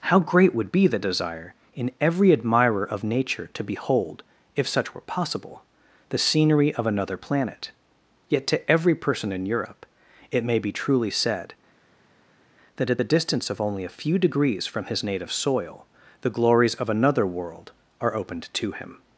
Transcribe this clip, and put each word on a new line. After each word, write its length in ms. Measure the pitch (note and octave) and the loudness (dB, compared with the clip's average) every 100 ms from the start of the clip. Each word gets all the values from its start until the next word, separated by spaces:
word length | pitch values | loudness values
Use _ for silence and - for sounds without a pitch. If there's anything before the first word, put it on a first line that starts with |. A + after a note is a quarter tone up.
How 180 | - F#3 | 4 2
great 360 | D#3+ F3 F#3+ | 4 4 4
would 160 | A2+ G2+ | 2 -2
be 160 | F#3 F#3+ | 2 2
the 120 | G#2 | 2
desire 540 | G2 F2+ E2+ E2 E2+ _ _ | -2 -2 -6 -8 -14 _ _
in 160 | - B2 _ | -8 -8 _
every 320 | D#3 F3 G3 | 0 4 6
admirer 500 | C#3 A2+ A#2 B2 G#2 | 6 4 4 4 2
of 200 | G2 G#2 | -2 -4
nature 460 | G#2+ A#2+ C3 - E2 | -2 -2 -2 -6 -10
to 100 | - | -10
behold, 600 | G#2 G2+ - B2+ E2+ - - _ _ | -8 -6 0 0 0 -10 -20 _ _
if 120 | - C3 | -4 -2
such 260 | C3+ A2 | -2 -2
were 80 | - | -10
possible, 640 | - - E3 - - - _ _ _ _ _ | -8 -6 -4 -6 -10 -18 _ _ _ _ _
the 80 | - | -2
scenery 560 | - D#3 D#3 D3+ D3 | 0 4 4 4 2
of 120 | - A2 | 2 0
another 300 | G2+ F#2+ F#2 | 0 -2 -6
planet! 540 | - C#3+ A#2 - - _ _ _ _ _ _ | -4 -4 -4 -8 -18 _ _ _ _ _ _
yet 200 | C#3 - | -2 0
to 240 | D#3 - | -2 2
every 240 | D#3+ E3+ | 2 4
person 380 | D#3+ - B2 G#2+ | 0 -2 -2 -4
in 120 | F#2+ | -4
Europe, 400 | F#2+ A2+ F#2+ - - _ _ - - | -2 -2 -4 -12 -20 _ _ -20 -4
it 140 | B2+ | -2
may 120 | A#2 A2+ | 0 0
be 140 | G2+ | -2
truly 380 | - - C3+ A2 | -4 0 0 0
said, 440 | - A#2 G2 F2 - _ _ _ _ _ _ _ _ _ _ _ - | -2 -2 -4 -8 -18 _ _ _ _ _ _ _ _ _ _ _ -6
that 140 | B2+ | -2
at 80 | A#2+ | 0
the 80 | |
distance 480 | A2 D#3+ D#3+ C#3 - | 2 0 2 -4 -4
of 100 | G#2 | -4
only 220 | G#2 G2 | -4 -4
a 160 | F2+ - | -8 -6
few 180 | D3 F3+ | -2 2
degrees 480 | E3+ C3+ C#3+ G2 - | 2 2 0 0 -4
from 200 | A2+ G2 | -8 -6
his 180 | G#2 | -6
native 280 | G#2 F#2+ F2 | -4 -4 -4
soil, 540 | - C#3+ B2+ E2 - _ _ _ _ | -4 -2 -2 -4 -14 _ _ _ _
the 100 | B2 | -4
glories 420 | A2+ A#2 A#2+ A#2 | 2 4 6 4
of 160 | - G#2+ | 2 -2
another 340 | G#2+ C3 C3 | 2 2 2
world 480 | G2 F2+ E2+ E2+ - _ _ _ | -2 -4 -8 -12 -20 _ _ _
are 140 | A#2+ G#2+ | -4 -2
opened 340 | F#2 E2+ - | -6 -10 -8
to 180 | - G#2+ | -6 -6
him. 320 | - - - _ | -8 -14 -18 _